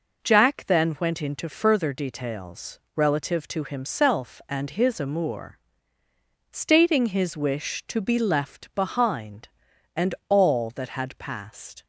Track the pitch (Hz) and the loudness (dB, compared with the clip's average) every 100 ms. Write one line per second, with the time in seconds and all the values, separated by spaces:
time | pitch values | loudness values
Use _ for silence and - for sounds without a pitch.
0 | _ _ - 214 254 - - 170 165 147 | _ _ 4 6 6 0 0 2 2 0
1 | 170 165 143 143 165 - 220 214 156 131 | -2 -2 -4 -6 -8 0 2 2 0 -2
2 | 135 - 123 107 90 87 - - _ - | -6 -4 -6 -6 -8 -12 -16 -18 _ 0
3 | 151 147 - 170 - 165 147 135 135 - | 2 2 -2 -4 -2 -6 -6 -8 -8 2
4 | 285 165 127 - - 139 139 151 254 - | 2 2 -4 -16 -8 -6 -4 0 0 0
5 | 139 156 160 104 92 - _ _ _ _ | -4 -2 -4 -6 -10 -18 _ _ _ _
6 | _ _ _ _ _ - - 311 330 285 | _ _ _ _ _ -12 2 4 6 4
7 | 240 190 180 151 143 143 - - - 226 | 2 0 -2 0 -2 -2 -4 -10 -6 -4
8 | 196 240 220 151 143 - - - 190 233 | 0 0 2 0 -2 -12 -8 -4 -2 2
9 | 233 135 107 104 - _ _ _ _ - | 0 0 -8 -14 -18 _ _ _ _ -2
10 | 185 180 _ 202 180 123 113 127 127 - | -2 -2 _ 4 6 4 -2 -6 -8 -6
11 | 131 - - 117 104 - - - | -6 -8 -8 -8 -10 -16 -20 -20